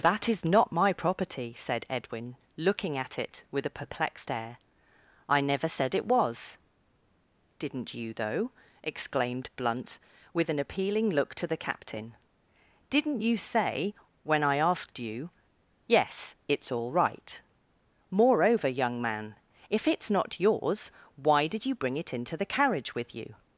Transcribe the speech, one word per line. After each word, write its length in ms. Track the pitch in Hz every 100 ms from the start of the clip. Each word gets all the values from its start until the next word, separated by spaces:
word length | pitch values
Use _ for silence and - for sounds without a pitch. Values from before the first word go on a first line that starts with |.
"That 260 | 165 208 -
is 160 | 214
not 280 | 160 202 -
my 220 | 165 196
property," 600 | - 165 185 185 - 117
said 320 | 117 - 120 -
Edwin, 480 | 127 - 113 120 123 _ -
looking 400 | 170 202 185 135
at 220 | 131 -
it 240 | 117 - -
with 160 | 139 139
a 100 | -
perplexed 540 | 143 - 160 - -
air, 260 | 123 113 120 _ _ _ _ _ _ -
"I 120 | 143
never 260 | 139 139 160
said 260 | - 131
it 140 | 185 208
was." 500 | 247 143 117 - - _ _ _ _ _ _ _ _ _ _
"Didn't 340 | 143 131 113
you 180 | 120 113
though?" 400 | 113 107 139 240 _ _ _
exclaimed 680 | - - - 139 123 123 127
Blunt, 440 | - 123 117 - - _ - -
with 160 | 170 170
an 80 | 147
appealing 520 | 139 - 190 214 220
look 260 | 151 -
to 120 | - 170
the 100 | 160
captain. 580 | - - - 110 110 - _ _ _ _ _ _ _
"Didn't 300 | 285 302 254
you 160 | 220
say, 580 | 226 - 233 156 110 190 - _ _
when 200 | 151 151
I 140 | 147 143
asked 420 | 165 180 - 127
you, 320 | 117 113 165 _ _ _ _ _
Yes, 500 | - 226 113 - - - -
it's 240 | 143 -
all 220 | 120 120
right.' 480 | 156 139 - - - _ _ _ _ _ _ _
Moreover, 600 | 190 247 202 190 233 139
young 320 | 127 123 120
man, 340 | 120 107 107 - _ _ -
if 160 | 214
it's 260 | 311 - -
not 280 | 196 - -
yours, 520 | 190 165 143 208 - - - -
why 300 | 143 147 156
did 180 | 208
you 100 | 135
bring 220 | - 127 139
it 160 | -
into 240 | 120 120 160
the 140 | 196
carriage 440 | - 277 165 -
with 180 | - 120
you?" 220 | 120 113 110 _